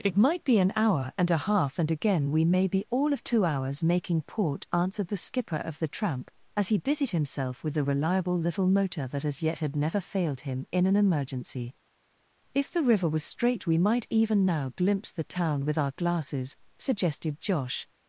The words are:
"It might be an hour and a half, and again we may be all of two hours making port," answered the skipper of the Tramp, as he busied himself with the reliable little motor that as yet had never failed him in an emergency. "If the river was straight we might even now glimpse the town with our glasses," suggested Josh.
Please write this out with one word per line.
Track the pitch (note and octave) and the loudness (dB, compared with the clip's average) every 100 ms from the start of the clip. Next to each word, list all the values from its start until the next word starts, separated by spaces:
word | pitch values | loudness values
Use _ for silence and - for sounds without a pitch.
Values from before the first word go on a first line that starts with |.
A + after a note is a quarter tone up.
"It | G3+ E3+ | 2 4
might | B3+ F4+ | 4 2
be | - A3 | 2 4
an | F#3 | 4
hour | G#3 A3 D#3 C3 | 4 2 2 -2
and | - F3 | 0 2
a | D#3+ | 2
half, | F#3+ G#3 C#3+ - | 2 2 2 0
and | D#3+ | 0
again | D#3 G#3+ F3+ C#3 | 0 2 2 2
we | D#3 E3 | 2 4
may | F3+ F#3+ | 2 2
be | F#3+ - | 0 0
all | B3+ D4 | 0 0
of | C#4+ | 0
two | - A#3 | 0 2
hours | F3 C#3+ C3 C#3+ | 2 0 -2 0
making | E3 F3 - E3 | 0 0 0 -2
port," | - - E3+ C#3 - | -2 -2 -2 -2 -2
answered | F3 F#3 - F#3 | -2 0 -2 -4
the | G3+ | -4
skipper | - B3+ - D#3+ | -2 -4 -4 -4
of | - D3+ | -4 -4
the | D#3 | -6
Tramp, | - G3+ B2+ - _ - - | -2 -2 -4 -8 _ -8 -4
as | G3 | 0
he | G#3 | 0
busied | - D4+ C4+ | 0 -2 0
himself | E3+ D3 - C3 B2+ | 0 -2 -2 -4 -4
with | D#3 | -4
the | D3+ | -2
reliable | C#3 C#3 D#3 F#3+ F3+ F3+ | 0 0 0 0 0 -2
little | E3 F3+ F#3 | -2 0 2
motor | G3 G3 - C3 | 2 0 -4 -4
that | C#3+ D3 | -2 -4
as | C#3+ | -2
yet | D#3 E3 | -4 -2
had | D3+ C#3+ | -2 0
never | D3+ G3+ | 0 -2
failed | - G3 E3+ C3+ | -4 -2 -2 -2
him | C#3 B2+ - | -4 -6 -4
in | F3+ F#3 | 0 2
an | G3+ | 4
emergency. | G3+ D#3 C3+ B2+ - C3 A#2+ - _ _ _ _ _ _ _ | 4 2 -2 -6 -6 -8 -8 -12 _ _ _ _ _ _ _
"If | C#4 C#4 | -4 -2
the | F4 | 0
river | C4 G#3 E3+ | 2 4 2
was | D#3 | 0
straight | - - A#3+ B3+ - | -2 -2 -2 0 0
we | E3 | 2
might | F#3+ A#3+ - | 2 0 0
even | A3+ A3 G#3+ F#3+ | 0 2 2 2
now | D#3+ C3 | 0 -4
glimpse | - F#3 G3 - | 0 0 0 -4
the | - | -8
town | D#3 F3 E3 C#3+ C#3 | -6 -2 0 0 0
with | D3+ | 0
our | C#3 - | -2 -2
glasses," | F3 F3 D3 C#3 C3 - - _ | -2 -2 -2 -4 -6 -10 -18 _
suggested | - A3+ F3 - D#3+ D3 | -4 0 0 0 -4 -4
Josh. | - E3+ B2+ - - _ | -2 -2 -2 -8 -10 _